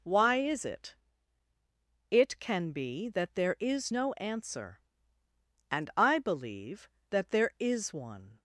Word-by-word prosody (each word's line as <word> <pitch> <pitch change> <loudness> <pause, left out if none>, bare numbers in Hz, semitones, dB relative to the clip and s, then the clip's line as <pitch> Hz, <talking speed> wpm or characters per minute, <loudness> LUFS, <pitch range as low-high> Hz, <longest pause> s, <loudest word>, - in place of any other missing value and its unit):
Why 215 +7 +5
is 280 0 -1
it? - - -9 1.1
It 250 +4 +5
can 180 -8 -2
be 145 - -5
that 185 -6 -3
there 180 -1 +1
is 260 +2 -1
no 255 +3 0
answer, 200 - -7 0.9
and 150 0 -2
I 305 +3 +7
believe 130 - -6 0.2
that 195 -2 0
there 225 +1 +4
is 235 -5 -1
one. 110 - -12
200 Hz, 130 wpm, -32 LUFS, 150-240 Hz, 1.1 s, I